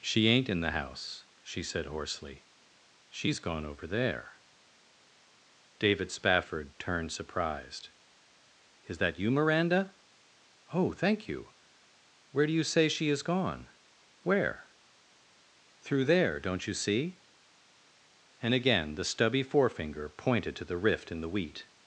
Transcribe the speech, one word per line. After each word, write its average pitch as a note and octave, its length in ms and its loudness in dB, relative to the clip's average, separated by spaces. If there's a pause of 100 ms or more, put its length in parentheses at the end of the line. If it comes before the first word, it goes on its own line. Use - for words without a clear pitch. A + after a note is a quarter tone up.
"She A2 240 4
ain't B2+ 220 4
in F#2 120 0
the E2 100 0
house," D2 560 -6 (180)
she - 180 -10
said E2 260 -6
hoarsely. C#2+ 580 -10 (640)
"She's - 300 -4
gone D#2+ 260 -4
over D2+ 200 -10
there!" F2+ 500 -4 (1400)
David F#2+ 340 2
Spafford E2+ 680 0
turned E2+ 320 -2
surprised. D2+ 760 -6 (960)
"Is F2 140 -8
that F2 200 0
you, G#2 120 2
Miranda? E3 600 2 (800)
Oh, C3 200 2
thank G#3 340 0
you! C2 240 -8 (800)
Where D3 160 2
do D#3 60 0
you D#3+ 100 2
say D#3+ 260 4
she D3+ 200 0
is C#3+ 140 0
gone? G#2+ 480 -2 (540)
Where?" F3 440 0 (1120)
"Through C3+ 260 0
there, C3+ 340 4
don't F#2 280 -2
you G2+ 60 -4
see?" C3+ 460 0 (1200)
and A#2 120 2
again G#2 420 2
the E2+ 80 -4
stubby A#2+ 400 2
forefinger D#2 680 0
pointed G#2 480 0
to F2+ 80 -8
the F2+ 120 -4
rift F#2 340 2
in E2 100 -6
the E2 80 -4
wheat. F2 380 -6 (180)